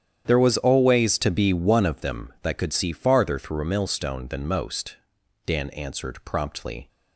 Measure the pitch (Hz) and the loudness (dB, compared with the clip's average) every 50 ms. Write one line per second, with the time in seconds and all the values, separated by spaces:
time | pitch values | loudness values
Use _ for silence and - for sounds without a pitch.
0 | _ _ _ _ _ - 120 123 127 123 117 - - 127 131 135 127 127 123 120 | _ _ _ _ _ 2 4 6 6 4 2 2 2 4 4 6 6 4 4 4
1 | 117 107 - - - 107 87 101 101 98 92 87 85 98 110 117 101 85 73 - | 4 2 0 0 0 0 2 2 2 2 2 2 2 4 4 4 4 2 0 -2
2 | - 69 62 58 55 58 - _ - 82 - - 95 80 - - - 87 80 - | -6 -6 -6 -6 -10 -14 -18 _ -6 -6 -4 -4 -4 -4 -2 -2 -2 -2 -4 -2
3 | - 127 135 131 101 78 73 67 - - 78 76 76 82 95 104 98 - - - | 0 2 4 4 2 0 -2 -6 -4 -6 -6 -4 -2 -2 0 -2 -2 -2 -4 -4
4 | 80 69 67 65 64 62 - 69 69 78 92 85 58 55 - - - - - _ | -4 -6 -6 -6 -8 -8 -8 -6 -4 -2 -2 -4 -4 -6 -8 -10 -10 -12 -16 _
5 | _ _ _ _ _ _ _ _ _ - 82 76 69 69 - 76 73 69 67 - | _ _ _ _ _ _ _ _ _ -4 -2 -2 -4 -6 -8 -10 -10 -8 -8 -8
6 | - 65 65 - _ - - 82 73 73 - - - 60 58 57 - _ _ _ | -10 -10 -12 -12 _ -6 -4 -4 -4 -4 -8 -10 -10 -10 -10 -10 -14 _ _ _
7 | _ _ _ | _ _ _